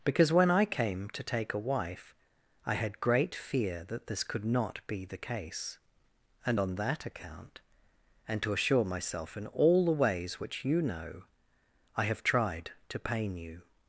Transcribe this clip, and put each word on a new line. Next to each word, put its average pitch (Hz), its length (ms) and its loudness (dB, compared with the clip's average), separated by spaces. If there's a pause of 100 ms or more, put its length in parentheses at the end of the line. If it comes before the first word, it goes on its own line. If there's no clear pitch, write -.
Because 151 300 4
when 180 160 6
I 190 160 6
came 101 440 -2
to - 140 -10
take 113 300 -4
a 107 60 -2
wife 107 560 -4 (500)
I 110 100 0
had 107 240 -4
great 127 340 2
fear 92 520 -2
that 117 220 -8
this - 160 -4
could 104 220 -4
not 117 400 0
be 95 200 -6
the 92 120 -10
case, - 640 -8 (680)
and 117 140 2
on 95 180 0
that 113 300 -2
account, 87 540 -12 (680)
and 110 140 -2
to 107 100 -2
assure 120 320 4
myself 92 540 -4
in 104 100 -6
all 175 380 6
the 170 60 4
ways 101 480 2
which - 240 -6
you 156 180 2
know, 85 420 -4 (720)
I 107 80 0
have 110 180 -2
tried 95 500 0 (180)
to - 100 -6
pain 107 360 -2
you. 82 260 -10 (260)